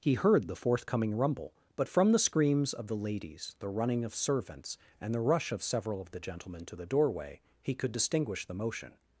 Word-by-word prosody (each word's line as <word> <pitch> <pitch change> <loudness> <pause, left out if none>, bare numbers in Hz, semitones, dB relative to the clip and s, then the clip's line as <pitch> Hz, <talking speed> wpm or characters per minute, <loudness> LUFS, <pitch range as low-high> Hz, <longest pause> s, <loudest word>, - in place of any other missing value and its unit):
He 140 -3 +3
heard 205 - +5
the - - -6
forthcoming 120 -3 0
rumble, 135 +4 -1 0.2
but - - 0
from 185 +4 +5
the 230 - +7
screams 145 - +4
of 115 -3 -9
the 110 - -3
ladies, 105 -7 -6
the 100 - -6
running 120 +4 0
of 110 -2 -7
servants, 140 -3 -2 0.2
and 110 +3 -4
the 115 - 0
rush 150 +7 +2
of - - -4
several 110 -5 -2
of 90 - -14
the 90 - -10
gentlemen 90 -1 -10
to - - -12
the 90 0 -11
doorway, 145 - +1 0.2
he 135 - -3
could 130 -1 -3
distinguish 120 - 0
the 90 - -9
motion. 110 +3 -5
115 Hz, 210 wpm, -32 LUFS, 105-140 Hz, 0.2 s, the